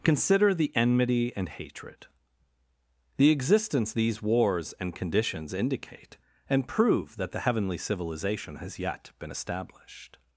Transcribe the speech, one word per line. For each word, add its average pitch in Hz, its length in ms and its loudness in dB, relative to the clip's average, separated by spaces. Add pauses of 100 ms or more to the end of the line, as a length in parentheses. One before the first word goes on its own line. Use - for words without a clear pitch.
Consider 196 520 4
the 160 200 -2
enmity 120 600 2
and 92 120 -2
hatred. - 600 -14 (1080)
The 139 120 8
existence 147 640 2
these 113 300 0
wars 107 580 2
and 90 160 -4
conditions 87 580 -2
indicate - 640 -6 (320)
and 135 180 2
prove 160 500 2
that 92 160 -4
the - 80 -4
heavenly 104 360 0
civilization 87 800 -4
has 92 220 -10
yet 90 400 -6
been 78 100 -8
established. - 920 -10 (160)